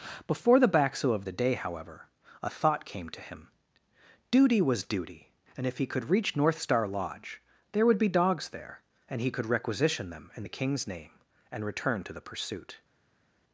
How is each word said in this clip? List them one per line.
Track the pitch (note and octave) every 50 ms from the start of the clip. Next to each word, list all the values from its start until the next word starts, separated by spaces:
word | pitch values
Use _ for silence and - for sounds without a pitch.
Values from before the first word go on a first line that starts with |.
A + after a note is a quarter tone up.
| - - - - -
Before | - D#3+ - - A#3 B3 C4+
the | B3+ G3+
baxo | E3+ D#3 C#3 C#3 - - - C3+ A2
of | G2+ G2
the | F#2+
day, | F#2 F#2 B2 B2+ B2+
however, | - - F#2 E2+ D#2+ D#2 D#2+ D#2 - - _ _ _ _ - - -
a | - -
thought | - - - D#3 D3+ D3 -
came | - - G2 E2+ D#2+
to | - -
him. | - - E2+ D#2+ D#2+ - _ _ _ _ _ _ _ _ _ _ _ - - _ _ _
Duty | - C4 C4+ B3 A#3 G#3+
was | E3+ C3+ B2 G2+ -
duty, | _ A2+ F#2+ E2+ - E2 D#2+ - _ _ _ _ _ _
and | - B2+
if | B2+ -
he | - C3+
could | C3 - C3+ A#2 A#2+
reach | F3 A3+ G#3 - -
North | D3 C#3+ D#3+ D#3 -
Star | - - B2+ A#2 A2
Lodge, | G2 G2 G2 F#2 E2 D2 - - - - - _ _ _ _ _ _
there | - G#3 A3
would | A#3+ A3+
be | F#3+ A3
dogs | G3+ E3 F3 F3 F#3+ F#3 C#3+ - -
there, | - E2 - - - - _ _ _ _ _ _
and | C3+ A#2
he | A#2+ C3
could | B2+ - A2+
requisition | G#2+ A#2+ A2 - - G#2+ F#2+ C#3+ D#3 - - G#2 F2
them | E2 D#2+ D#2+ - -
in | -
the | G#2 G#2
King's | - - C3+ C3 C#3+ C3+ -
name, | G#2+ F#2 E2 D#2 - _ _ _ _ _ _ _ _
and | - A2+ G#2+
return | G#2 G2+ - - C#3+ A#2 G2+ F2+
to | - E2+
the | E2+
pursuit. | _ - A2 - - - A2 E2+ - - - - _ _ _ _ _ _ _ _ _ _ _ _ _ _